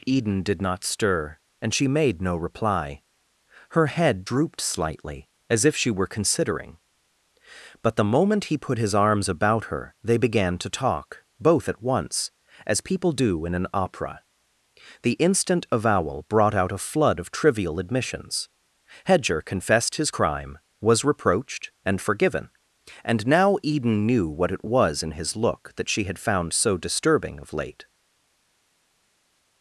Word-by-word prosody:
Eden 110 -8 0
did 100 0 -2
not 90 -1 -3
stir, 75 +1 -1 0.2
and 110 -1 -3
she 140 - +3
made 150 -5 +1
no 90 -1 -1
reply. 85 -4 -3 0.7
Her 160 -1 +3
head 135 - +1
drooped 140 - -2
slightly, - - -4 0.2
as 115 +4 +4
if 155 -1 +5
she 120 - +2
were 95 -3 -1
considering. 105 -4 -1 1.1
But 115 0 +1
the 110 - +3
moment 185 - +3
he 155 - -1
put 130 -2 -4
his 110 -3 0
arms 105 -1 +3
about 105 +5 +1
her - - -8
they 115 +2 +3
began 95 -8 +1
to - - -6
talk, - - -3 0.2
both - - +4
at - - -5
once, - - -1 0.3
as - - +1
people 190 -2 -1
do 110 - 0
in 85 +1 -4
an 90 +2 -2
opera. 95 -2 -5 0.8
The 120 - +2
instant 180 +2 +2
avowal 100 -9 +1
brought 105 -1 +4
out 90 -2 +1
a 100 - -5
flood 150 +9 +1
of - - -10
trivial 105 - +1
admissions. 120 +7 -4 0.6
Hedger - - +3
confessed 110 +4 +1
his 155 -3 0
crime, 70 - -2 0.2
was 115 +2 +4
reproached 150 +1 0
and 95 0 0
forgiven, - - 0 0.5
and 115 -1 0
now 190 +7 +6
Eden 120 -8 0
knew 120 -8 +2
what 90 +4 -2
it 95 - -7
was 110 - +2
in 80 - -6
his 75 -1 -4
look - - -2
that - - -6
she - - +1
had - - -7
found 85 -5 -1
so - - +4
disturbing - - 0
of - - -19
late. - - -8
110 Hz, 155 wpm, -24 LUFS, 95-130 Hz, 1.1 s, now